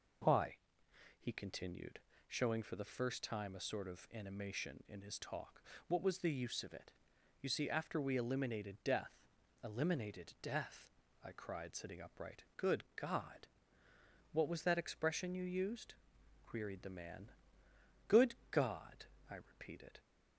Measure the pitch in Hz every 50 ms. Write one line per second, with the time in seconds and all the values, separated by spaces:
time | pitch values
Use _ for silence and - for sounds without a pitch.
0 | _ _ _ _ - 160 143 110 80 76 - - _ _ _ _ - _ - -
1 | - - - _ - 123 110 - - 98 - - 95 90 87 90 82 80 - -
2 | _ _ - - - _ - - 127 117 113 113 107 - 117 95 101 - - -
3 | 127 127 120 - - - 117 107 104 98 95 92 - - - 104 95 90 90 87
4 | - - - 113 101 98 98 101 101 98 95 - - - - - - - - 101
5 | 98 101 104 - - - - 87 - - - - - - - - - - 170 170
6 | 165 190 180 - - 170 147 127 123 117 - - - - - - - - - _
7 | _ _ _ _ - - _ - - 135 - - 147 - - 156 160 - - 156
8 | 139 135 131 123 120 120 131 135 139 120 117 107 98 101 98 - _ 135 131 107
9 | 95 - - - - - _ _ - _ _ _ - 110 104 117 147 180 175 135
10 | 110 104 98 92 85 - - _ - - 127 151 135 - - - - - _ -
11 | _ _ _ - - 95 - - - - 95 85 82 85 - - - 92 95 87
12 | 85 - - - 85 87 - - - - _ - - 190 160 104 - - _ -
13 | - 165 185 135 - - - - - - _ - - _ - - - - - -
14 | - - - - - - - 156 156 143 170 160 - 180 170 170 - - - -
15 | - 160 160 - - 180 180 185 180 180 180 185 185 202 240 226 - - - -
16 | - - - - - - - - - - - 113 107 101 98 95 - 98 95 87
17 | 85 85 87 92 101 110 - - - - - - - - - - - - - -
18 | - - - 226 262 247 - - - - - 151 135 113 95 80 - - - -
19 | - - - - - - 101 92 87 - - - - - 82 - - - - -
20 | _ _ _ _ _ _ _